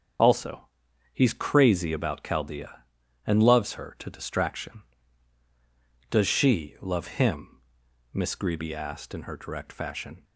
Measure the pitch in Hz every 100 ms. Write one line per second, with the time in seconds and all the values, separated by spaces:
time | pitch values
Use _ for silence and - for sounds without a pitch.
0 | _ - 120 120 - - _ _ _ _
1 | _ - 127 - - 143 131 92 85 80
2 | 78 - - 80 71 73 - - _ _
3 | _ _ - 107 110 120 - - 73 -
4 | - - - - 82 - - 104 _ _
5 | _ _ _ _ _ _ _ _ _ _
6 | _ 110 101 - 139 95 76 - 95 90
7 | - - 123 73 - _ _ _ _ _
8 | _ - 90 - 95 80 82 78 76 76
9 | - 82 73 - - 78 - - 78 69
10 | 78 90 _